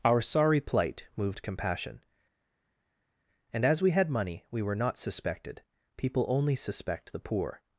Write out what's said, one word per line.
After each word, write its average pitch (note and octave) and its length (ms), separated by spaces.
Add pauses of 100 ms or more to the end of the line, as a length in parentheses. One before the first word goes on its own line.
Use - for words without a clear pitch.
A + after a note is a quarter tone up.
Our A#2+ 160
sorry D#3 400
plight F2 460 (100)
moved G2 280
compassion, F#2 600 (1500)
and A#2 100
as D#3 160
we F#3 120
had F3+ 180
money, G2+ 420
we A#2 100
were G2+ 140
not A#2+ 220
suspected, - 640 (340)
people B2+ 320
only C#3 280
suspect - 580
the - 60
poor. F#2 420 (160)